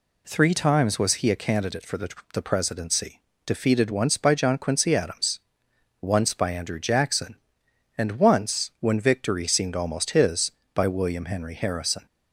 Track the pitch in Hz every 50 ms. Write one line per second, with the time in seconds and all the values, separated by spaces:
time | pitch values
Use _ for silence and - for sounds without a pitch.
0 | _ _ _ _ _ - - - 151 160 180 - - 151 143 151 131 107 104 -
1 | 104 95 - - - 117 98 - - - 110 107 95 92 - 82 - - - 90
2 | 101 - - - _ _ - 110 - - - 95 87 - 92 90 85 82 - -
3 | - - - _ _ _ _ _ _ - 113 - - 135 127 120 117 104 104 101
4 | 110 151 - - - 147 151 143 - 127 131 135 - - 135 - - 170 156 107
5 | 85 - - _ - - - - _ _ _ _ _ _ _ _ _ _ _ _
6 | - 92 104 107 113 - - - 92 90 87 87 87 90 85 80 - - 117 127
7 | 143 - - - - - - _ _ _ _ _ _ _ _ _ _ _ _ -
8 | 113 107 104 123 185 226 190 104 107 - - - - - _ _ - 113 110 107
9 | 104 131 131 - - - 98 87 85 - - - 98 92 87 90 87 82 80 82
10 | - - - 160 135 90 85 - - - _ _ _ _ _ - 98 98 92 95
11 | 92 90 87 87 87 87 98 92 82 80 82 - - 98 90 85 82 - - -
12 | - _ _ _ _ _